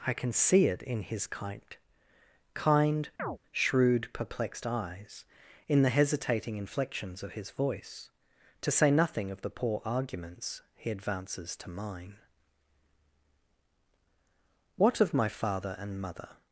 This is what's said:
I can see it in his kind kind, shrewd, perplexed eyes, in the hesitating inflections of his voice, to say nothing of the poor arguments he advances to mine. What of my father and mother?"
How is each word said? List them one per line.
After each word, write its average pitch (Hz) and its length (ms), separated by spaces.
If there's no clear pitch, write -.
I 127 80
can 123 180
see 185 340
it 92 180
in 120 180
his 104 260
kind 101 340
kind, 151 560
shrewd, 123 600
perplexed - 520
eyes, 104 600
in 143 140
the 135 80
hesitating 127 680
inflections 101 680
of 90 100
his 101 180
voice, - 580
to - 100
say 151 180
nothing 139 420
of 95 100
the - 80
poor 113 340
arguments 107 760
he - 120
advances 95 680
to - 120
mine. 95 460
What 226 240
of 185 120
my 117 160
father 98 520
and 98 200
mother?" - 380